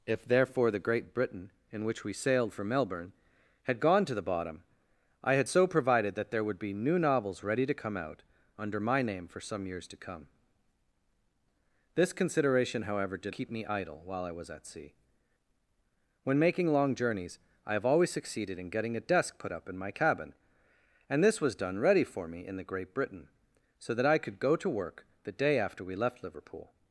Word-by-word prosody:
If 110 -1 -2
therefore 125 -1 +4
the 105 - -2
Great 115 +3 -1
Britain, 105 -6 -3 0.2
in 110 -1 -6
which 115 0 -3
we 100 - -5
sailed 125 -4 +1
for 100 - -7
Melbourne, 100 -6 -2 0.5
had 130 -2 -1
gone 190 +6 +6
to - - -4
the 100 - -2
bottom, 85 -3 -4 0.6
I 130 - +4
had 135 -1 +3
so 185 +1 +6
provided 125 - +3
that 105 +2 -5
there 110 -2 0
would 105 -4 -4
be 100 -2 -5
new 140 - +1
novels 125 - +1
ready 110 +6 +1
to 145 - 0
come 110 -6 -6
out 80 -4 -9 0.3
under 105 0 -5
my 125 +6 +2
name 95 -7 -4
for - - -13
some 100 -3 -7
years 90 -2 -9
to - - -16
come. - - -13 1.7
This 180 +3 +4
consideration, 140 - +2
however, 100 -2 -3
did 100 +1 -8
keep 130 +3 -7
me 115 -2 -6
idle 95 -7 -5
while 90 0 -6
I 85 - -6
was 85 0 -12
at - - -14
sea. - - -15 1.3
When 135 +2 +2
making 170 +2 +4
long 140 -3 +4
journeys, 110 -8 -3 0.3
I 105 - -2
have 105 +3 -1
always 165 +6 +5
succeeded 105 - -6
in 90 -1 -10
getting 110 +3 -2
a 110 - -7
desk - - +3
put - - -8
up - - -10
in 95 - -9
my 100 +2 -7
cabin, - - +1 0.7
and 140 +6 +3
this 220 +1 +6
was 140 -8 +1
done 95 0 -4
ready 195 - +6
for 85 - -9
me 85 +2 -12
in 95 -1 -8
the 95 - -9
Great 95 0 -7
Britain, - - -5 0.5
so 120 - -4
that 125 +3 +1
I 155 +2 +7
could 100 - -10
go - - +4
to - - -2
work - - -6 0.2
the - - -8
day 145 +1 +3
after 95 - -3
we 95 0 -8
left 125 +3 -2
Liverpool. 95 -4 -14
110 Hz, 205 wpm, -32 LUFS, 95-135 Hz, 1.7 s, I